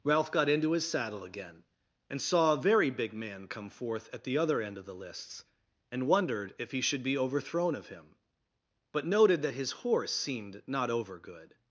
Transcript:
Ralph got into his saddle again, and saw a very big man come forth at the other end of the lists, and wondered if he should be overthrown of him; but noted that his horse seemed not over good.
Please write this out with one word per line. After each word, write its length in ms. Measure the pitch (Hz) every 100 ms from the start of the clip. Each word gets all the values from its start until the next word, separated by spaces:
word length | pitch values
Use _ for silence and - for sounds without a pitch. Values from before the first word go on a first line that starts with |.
Ralph 280 | 147 156 156
got 180 | - 143
into 220 | 151 156
his 180 | 165 160
saddle 340 | 143 113 104
again, 400 | 92 98 90 82 _ _ _ _ _
and 120 | 135
saw 320 | - 175 160
a 80 | 147
very 280 | 156 220 151
big 240 | 127 113
man 340 | 107 110 98 95
come 220 | 110 101
forth 400 | - 117 110 -
at 100 | 123
the 140 | - 135
other 240 | 160 135
end 160 | 107 101
of 80 |
the 100 | 92
lists, 500 | 92 90 - - - - _ _ _ _
and 160 | 127 127
wondered 460 | 190 175 110 98 -
if 140 | 120
he 100 | 131
should 220 | - 139
be 140 | 131 135
overthrown 580 | 131 143 - 170 175
of 140 | 123 -
him; 260 | 87 76 _ _ _ _ _ _ _ _
but 140 | 151
noted 360 | 156 208 214 165
that 120 | 143
his 180 | 127 131
horse 400 | - 240 196 101
seemed 520 | - - 123 101 98
not 240 | - 135 123
over 300 | 117 101 90
good. 340 | 90 85 80 _ _